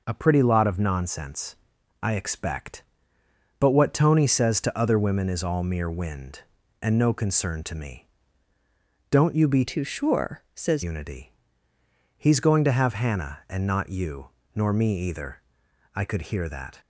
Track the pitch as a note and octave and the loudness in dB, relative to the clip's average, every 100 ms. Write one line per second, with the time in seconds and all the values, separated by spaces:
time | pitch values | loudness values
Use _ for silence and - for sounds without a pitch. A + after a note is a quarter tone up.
0 | - - D#3+ D3 B2 A2+ G#2+ F2+ G#2 F#2 | -8 0 4 6 6 6 4 2 0 0
1 | F2+ - C#2 C#2 - - _ _ _ _ | -2 -6 -10 -12 -14 -16 _ _ _ _
2 | A2 G#2 - - - C2+ - - _ _ | -4 -4 -6 -6 -6 -6 -10 -20 _ _
3 | _ _ _ _ _ _ C#3 C#3 C#3+ - | _ _ _ _ _ _ 4 4 2 2
4 | D3+ D#3 C#3+ - A#2 A2 - - A#2 G#2+ | 4 4 2 2 0 0 -4 -2 2 2
5 | G#2 G2 F#2+ F2+ F2+ F2+ F2+ F2+ E2+ E2+ | 2 0 -2 -2 -2 -2 -2 -2 -4 -4
6 | E2+ C#2+ C2 - _ _ _ _ A2+ A2 | -6 -8 -12 -18 _ _ _ _ 0 2
7 | A#2+ A2+ G#2 - F2+ D#2+ D#2 D#2+ C#2+ B1+ | 2 0 -2 -2 -4 -6 -8 -10 -10 -14
8 | _ _ _ _ _ _ _ _ _ _ | _ _ _ _ _ _ _ _ _ _
9 | _ C#3+ D#3+ D#3 D#3 C3+ B2+ - C#3 - | _ 4 4 4 4 4 0 -4 -6 -4
10 | D4 - - - _ - - D3+ E2+ D#2+ | 0 0 -2 -10 _ -8 -2 -2 -2 -6
11 | D2 C2 C2+ _ _ _ _ _ _ _ | -10 -14 -18 _ _ _ _ _ _ _
12 | _ _ D3 C#3 D#3 D#3 C#3+ B2+ B2+ G#2+ | _ _ 2 4 4 4 4 2 0 0
13 | B2 G2+ C#2+ D2 - F#2+ G2 G2 - F#2+ | -2 -2 -6 -12 -8 -4 0 0 -2 -4
14 | F2 C#2 C#2 _ _ G#2+ G#2 G#2 A2 F#2+ | -6 -6 -14 _ _ -2 0 2 0 0
15 | F2+ D2+ C#2 - _ _ _ _ _ - | -4 -6 -10 -12 _ _ _ _ _ -8
16 | G2 G2+ D#2 G#2 E2 C#2 C2 - | -4 -4 -4 -6 -6 -8 -14 -16